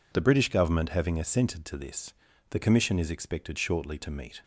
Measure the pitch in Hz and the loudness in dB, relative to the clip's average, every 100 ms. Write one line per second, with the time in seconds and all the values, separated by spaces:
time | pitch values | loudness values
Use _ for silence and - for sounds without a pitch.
0 | _ - 85 139 - 101 85 82 80 90 | _ 2 4 4 4 2 4 2 0 -2
1 | 85 82 80 123 127 80 78 71 69 - | 0 -2 0 0 0 -2 -10 -10 -10 -10
2 | - _ _ _ _ 104 - 117 - 92 | -14 _ _ _ _ -2 4 4 4 0
3 | 80 82 - 80 - 76 - 85 76 76 | 0 -4 -6 -8 -6 -6 -2 -2 -2 -8
4 | - 71 65 - | -6 -8 -10 -16